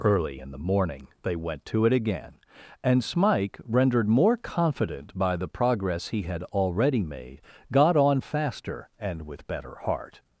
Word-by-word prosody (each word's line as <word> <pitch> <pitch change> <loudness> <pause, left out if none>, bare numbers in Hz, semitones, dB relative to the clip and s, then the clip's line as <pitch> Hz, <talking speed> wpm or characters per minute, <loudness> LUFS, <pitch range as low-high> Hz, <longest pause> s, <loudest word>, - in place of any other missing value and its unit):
Early 85 -11 +2
in 65 +1 -13
the 70 +5 -9
morning 90 -9 0
they 90 - -2
went 80 -3 -6
to 110 0 +1
it 115 - +5
again, 110 - -1 0.5
and 125 0 +4
Smike, 175 - +1
rendered 120 -2 +3
more 170 - +6
confident 165 - -2
by 95 -1 +1
the 90 +1 -4
progress 100 -9 -1
he 105 -3 -3
had 85 -1 -5
already 100 +7 +1
made, 65 -4 -11 0.3
got 145 +6 +6
on 140 -2 +5
faster 150 -2 -5
and 85 -6 -6
with 75 -2 -13
better - - -8
heart. - - -4
100 Hz, 160 wpm, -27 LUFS, 85-130 Hz, 0.5 s, more